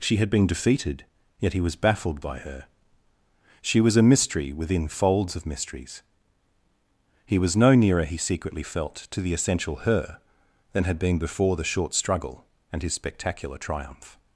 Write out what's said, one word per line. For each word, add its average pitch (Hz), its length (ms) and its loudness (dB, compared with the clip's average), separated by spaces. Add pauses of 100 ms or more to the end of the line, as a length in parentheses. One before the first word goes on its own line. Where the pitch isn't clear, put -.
She - 160 0
had 107 120 0
been 101 180 6
defeated, - 580 0 (340)
yet 95 140 -2
he 95 80 0
was 87 140 -2
baffled 87 440 0
by 67 200 -10
her. 65 260 -14 (960)
She - 180 2
was 113 160 4
a 117 60 8
mystery 113 500 4
within 80 360 -2
folds 95 480 0
of 85 100 -10
mysteries. 71 560 -10 (1200)
He 101 120 0
was 90 180 0
no 123 200 8
nearer 98 280 6
he 80 140 -6
secretly - 460 -4
felt - 480 -8
to 104 100 -6
the 90 120 -2
essential 85 440 -2
Her 104 420 -2 (540)
than 95 120 0
had 87 140 -2
been 90 200 0
before 92 360 0
the 82 80 -6
short 82 300 -4
struggle 69 520 -4 (280)
and 80 80 -6
his 80 120 -6
spectacular - 640 -8
triumph. 69 600 -10 (180)